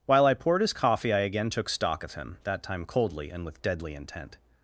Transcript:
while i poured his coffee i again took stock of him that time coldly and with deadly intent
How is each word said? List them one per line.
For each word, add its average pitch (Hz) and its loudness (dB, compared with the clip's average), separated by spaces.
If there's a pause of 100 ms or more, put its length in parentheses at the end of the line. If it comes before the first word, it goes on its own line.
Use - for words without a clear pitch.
while 139 6
i 135 6
poured 170 2
his 220 0
coffee 117 2
i 101 4
again 104 0
took 107 -4
stock 80 -2
of 78 -12
him 73 -12
that 95 -4
time 90 -6
coldly 82 -2
and 87 -8
with - -12
deadly 82 -4
intent 71 -14 (260)